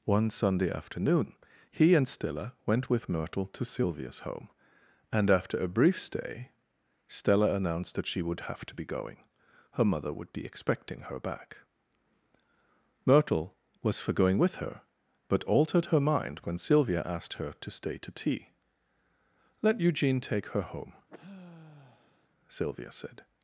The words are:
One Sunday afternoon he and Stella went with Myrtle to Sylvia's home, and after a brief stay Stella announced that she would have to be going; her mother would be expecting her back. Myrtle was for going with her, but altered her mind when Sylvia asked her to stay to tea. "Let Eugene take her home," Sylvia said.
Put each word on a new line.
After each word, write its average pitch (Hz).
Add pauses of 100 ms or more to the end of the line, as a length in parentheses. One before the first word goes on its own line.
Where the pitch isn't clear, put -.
One 107
Sunday 95
afternoon 110 (340)
he 170
and 139
Stella 80 (120)
went 120
with 120
Myrtle 85
to -
Sylvia's 73
home, - (640)
and 101
after 92
a 92
brief 123
stay - (540)
Stella 104
announced 90
that 95
she -
would 85
have -
to -
be 80
going; 55 (460)
her 127
mother 78
would 92
be -
expecting -
her -
back. - (1500)
Myrtle 113 (280)
was 107
for 101
going 95
with 180
her, - (480)
but -
altered 156
her 156
mind 139
when 85
Sylvia 120
asked 87
her 73
to -
stay -
to -
tea. - (1080)
"Let 220
Eugene 139
take -
her 101
home," - (1500)
Sylvia 65
said. - (180)